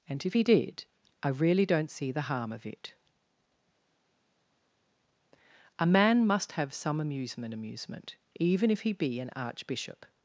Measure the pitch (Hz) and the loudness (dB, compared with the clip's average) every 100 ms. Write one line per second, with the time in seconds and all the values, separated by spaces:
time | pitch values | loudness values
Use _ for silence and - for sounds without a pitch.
0 | - 139 185 233 226 196 - - - _ | -8 -6 0 0 6 4 4 -10 -20 _
1 | _ _ 143 135 165 185 190 160 156 - | _ _ -4 2 4 4 4 2 0 -6
2 | 135 139 135 131 113 110 107 - - _ | -4 -4 -4 -4 -4 -8 -10 -12 -18 _
3 | _ _ _ _ _ _ _ _ _ _ | _ _ _ _ _ _ _ _ _ _
4 | _ _ _ _ _ _ _ _ _ _ | _ _ _ _ _ _ _ _ _ _
5 | _ _ _ _ _ - - - 165 190 | _ _ _ _ _ -20 -20 0 4 6
6 | 214 240 226 196 - - 139 - 156 151 | 6 6 4 2 -2 -4 -4 -4 -4 -2
7 | 151 139 127 - 117 113 110 117 - 127 | -2 -4 -6 -8 -8 -8 -10 -10 -12 -14
8 | - - _ - 170 185 220 208 220 208 | -16 -20 _ -2 2 4 2 2 0 -2
9 | 147 120 127 - 120 - - 123 - - | -2 -2 -6 -6 -8 -8 -8 -8 -8 -14
10 | - _ | -20 _